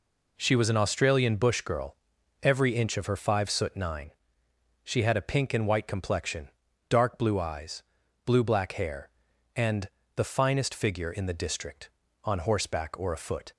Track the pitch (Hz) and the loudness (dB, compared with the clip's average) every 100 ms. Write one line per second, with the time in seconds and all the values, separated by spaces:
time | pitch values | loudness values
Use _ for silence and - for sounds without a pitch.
0 | _ _ _ _ - 127 110 110 104 - | _ _ _ _ 2 2 4 2 2 4
1 | 135 135 120 104 120 113 - 76 71 _ | 4 4 4 4 2 2 -4 -6 -6 _
2 | _ _ _ _ 143 131 135 117 110 - | _ _ _ _ 2 4 2 2 0 -2
3 | 98 98 - 104 104 - 104 98 87 76 | -4 -2 0 0 0 -2 -2 -2 -6 -6
4 | 71 _ _ _ _ _ _ _ - 131 | -12 _ _ _ _ _ _ _ -4 0
5 | 110 107 - 147 135 117 104 110 - 98 | 2 0 0 -2 0 0 2 0 0 -8
6 | - 92 - 82 71 _ _ _ _ 120 | -2 -2 -2 -10 -12 _ _ _ _ 4
7 | 123 - 113 98 82 73 78 - _ _ | 4 2 0 2 -2 -6 -10 -14 _ _
8 | _ _ - 123 113 104 92 - 85 69 | _ _ 2 2 4 0 0 -4 -4 -4
9 | - _ _ _ _ - 113 107 95 _ | -14 _ _ _ _ -2 0 0 -4 _
10 | _ - 110 - 131 139 127 - 110 87 | _ -4 -2 0 2 2 -2 -2 -2 -2
11 | 85 90 92 85 82 - - - - _ | -6 -4 -4 -4 -6 -6 -10 -14 -20 _
12 | _ _ - 95 85 104 - 82 80 - | _ _ -4 -2 0 0 0 -4 -4 -6
13 | 92 80 - 85 - | -6 -6 -6 -8 -6